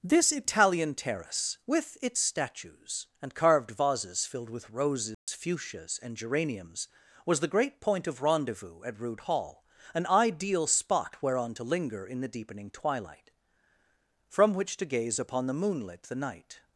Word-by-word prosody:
This 330 +1 +7
Italian 190 - +4
terrace, - - -2
with 320 +3 0
its 250 -1 0
statues, - - -2 0.2
and 140 -3 -10
carved 155 -6 +6
vases 110 -7 0
filled 120 -4 -8
with 115 -2 -11
roses, 125 -4 -2
fuchsias, 175 -3 -5
and 120 -2 -10
geraniums, 115 - -3 0.4
was 170 -3 +3
the 170 - +1
great 245 - +1
point 195 -5 0
of 150 -7 -4
rendezvous 120 - 0
at 120 -3 -8
Rood 115 -3 -7
Hall - - -3 0.3
an 165 +3 -1
ideal 190 -4 +4
spot - - +3
whereon 125 -4 -1
to 120 - -9
linger 120 - -2
in 125 0 -7
the 130 - -4
deepening 105 -4 -11
twilight, - - -5 1.0
from 210 +1 +6
which 195 +1 -2
to 195 - -2
gaze 115 - 0
upon 130 0 -2
the 130 - -1
moonlit 150 - -3
the - - -9
night. 135 +1 -8
140 Hz, 155 wpm, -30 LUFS, 115-180 Hz, 1.0 s, This